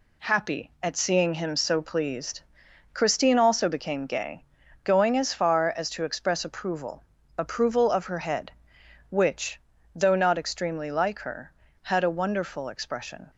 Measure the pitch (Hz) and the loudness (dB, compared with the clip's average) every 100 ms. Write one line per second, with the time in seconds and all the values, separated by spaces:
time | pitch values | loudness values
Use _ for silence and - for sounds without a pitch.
0 | _ _ - 214 208 143 - _ 175 - | _ _ 0 0 0 -6 -8 _ -6 -4
1 | - 185 170 160 165 151 - 160 156 165 | 2 2 2 0 -4 -2 0 0 0 -4
2 | 147 127 - - _ _ - - _ - | -2 -6 -10 -12 _ _ -20 -20 _ 0
3 | 220 - 262 247 233 226 190 156 - 139 | 2 4 4 6 6 4 0 -2 -4 -6
4 | 135 123 73 80 _ _ _ - - 190 | -4 -4 -4 -10 _ _ _ -8 2 4
5 | 214 254 269 - 170 165 165 - 156 - | 4 2 -2 0 2 4 2 -2 -6 -6
6 | 160 - 190 170 165 - 190 160 127 - | -6 -2 -2 -2 -4 -8 -6 -4 -6 -12
7 | _ _ _ - 160 - 233 240 233 185 | _ _ _ -8 -6 0 2 4 2 2
8 | 180 170 160 139 - - _ _ - - | -2 -6 -4 -4 -6 -20 _ _ -20 -20
9 | _ 190 180 - - - _ _ _ 170 | _ 2 2 2 -10 -10 _ _ _ 2
10 | 190 190 185 170 - - 170 160 151 147 | 4 6 4 2 -2 -6 -4 -4 -4 0
11 | 190 208 135 - 151 _ _ _ - 185 | 0 -2 -10 -10 -14 _ _ _ 0 2
12 | 180 165 190 202 170 151 131 104 - 123 | 2 0 0 0 -4 -6 -8 -8 -8 -8
13 | - - - | -8 -16 -16